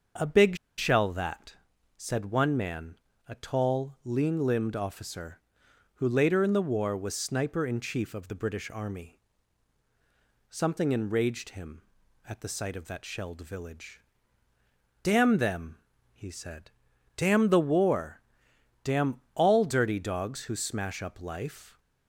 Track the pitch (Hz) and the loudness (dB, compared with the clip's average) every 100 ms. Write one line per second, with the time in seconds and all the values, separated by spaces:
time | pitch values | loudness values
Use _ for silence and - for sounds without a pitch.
0 | _ - 156 202 202 180 _ - - 120 | _ -6 4 6 6 4 _ -6 4 4
1 | 101 90 85 - - - _ _ _ _ | 4 0 -4 -6 -18 -20 _ _ _ _
2 | - 117 101 120 143 139 92 80 82 82 | -4 -4 0 0 2 0 -2 -6 -12 -18
3 | _ _ - 117 - 131 127 131 139 143 | _ _ -18 -16 -4 0 2 0 -4 -12
4 | 123 123 151 160 131 117 113 107 98 - | -4 -2 0 0 2 2 0 -4 -6 -8
5 | 101 - 82 82 _ _ _ _ _ _ | -12 -10 -12 -14 _ _ _ _ _ _
6 | 127 123 151 190 196 202 170 110 104 101 | 0 4 4 4 2 0 0 0 0 -2
7 | 98 - - 131 147 165 139 117 - 131 | -4 -6 -4 -2 -2 -2 -2 -4 -4 -4
8 | 104 107 92 98 110 98 - 110 107 95 | -4 -8 -10 -6 -4 -6 -8 -8 -8 -8
9 | 82 _ _ _ _ _ _ _ _ _ | -12 _ _ _ _ _ _ _ _ _
10 | _ _ _ _ _ - 165 170 156 123 | _ _ _ _ _ -2 -2 0 0 2
11 | 107 113 120 117 - 98 82 78 _ _ | 2 2 2 -2 -12 -14 -14 -16 _ _
12 | _ _ - 120 101 - 98 95 85 90 | _ _ -14 -12 -10 -6 -6 -8 -10 -12
13 | - - 90 85 82 95 85 80 - - | -10 -10 -10 -10 -12 -10 -12 -14 -20 -20
14 | _ _ _ _ _ _ _ _ _ _ | _ _ _ _ _ _ _ _ _ _
15 | 180 220 247 208 113 87 82 80 _ _ | 0 4 4 4 2 -2 -8 -16 _ _
16 | _ _ 98 - 87 80 - _ _ _ | _ _ -14 -12 -14 -14 -18 _ _ _
17 | _ - 175 214 220 180 147 160 190 110 | _ -2 4 6 8 6 6 4 4 2
18 | 78 - _ _ _ _ _ _ - 139 | -2 -14 _ _ _ _ _ _ -2 0
19 | 143 123 _ - 175 220 185 127 113 104 | 0 -2 _ 2 6 6 4 2 2 0
20 | 98 90 101 - - 110 - 107 98 - | -2 -2 -4 -6 -8 -6 -4 -4 -4 -6
21 | 92 - 87 82 139 - - _ _ _ | -10 -10 -10 -8 -8 -10 -20 _ _ _